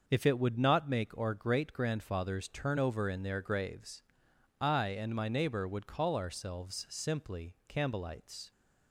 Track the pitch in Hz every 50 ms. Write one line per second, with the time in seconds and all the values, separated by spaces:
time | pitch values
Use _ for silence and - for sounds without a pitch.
0 | _ _ 135 117 - 147 131 120 127 123 113 117 127 135 147 165 151 143 131 117
1 | 107 - - - 113 110 107 101 - 117 120 135 156 - - - 123 117 113 107
2 | - - 101 92 92 95 95 95 - - - - - 143 147 143 135 131 113 110
3 | 104 98 92 95 95 98 95 98 95 - 104 98 95 92 - 98 107 - - -
4 | _ _ _ _ _ _ _ _ _ _ _ _ 135 147 151 139 110 98 98 101
5 | 107 113 117 113 107 110 113 135 165 156 117 104 95 92 98 104 - - - -
6 | 156 175 165 113 92 87 - - - 95 90 90 90 92 - - - - - -
7 | - 156 156 147 - - 95 85 82 85 - _ _ - - 147 147 135 113 95
8 | 87 82 80 - _ - - - - - _ _ _ _ _ _ _ _